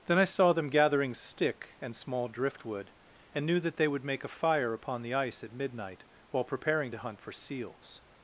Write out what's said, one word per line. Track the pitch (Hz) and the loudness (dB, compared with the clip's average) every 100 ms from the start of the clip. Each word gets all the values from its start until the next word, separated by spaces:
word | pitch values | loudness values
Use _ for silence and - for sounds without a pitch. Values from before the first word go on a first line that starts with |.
Then | - 175 | 4 4
I | |
saw | 185 - 180 | 4 6 6
them | 165 151 | 6 4
gathering | 147 151 143 135 | 6 6 4 0
stick | 117 - - 151 - - - | -4 -8 -2 -2 -2 -14 -10
and | 127 | -10
small | 117 - 127 120 | -8 -4 -4 -4
driftwood, | 110 135 - 117 101 98 - - - - | -2 -4 -4 -8 -6 -8 -18 -20 -20 -8
and | 147 | -4
knew | 151 175 | 0 2
that | 165 - | 0 0
they | 156 | 0
would | 143 | 2
make | 139 135 | -4 -6
a | 131 | -6
fire | - 160 156 120 | -2 2 2 2
upon | 113 - 123 | -2 -4 -6
the | 117 | -2
ice | 131 131 - | -2 -2 -4
at | 107 | -10
midnight, | 120 139 120 98 92 - - - | -6 -6 -6 -10 -12 -20 -20 -4
while | 127 | -4
preparing | 123 139 156 156 131 | -2 -2 0 0 -2
to | 110 | -6
hunt | 120 104 | -8 -10
for | - | -10
seals. | - - 135 101 - - - - - | -8 -6 -6 -8 -12 -16 -16 -18 -20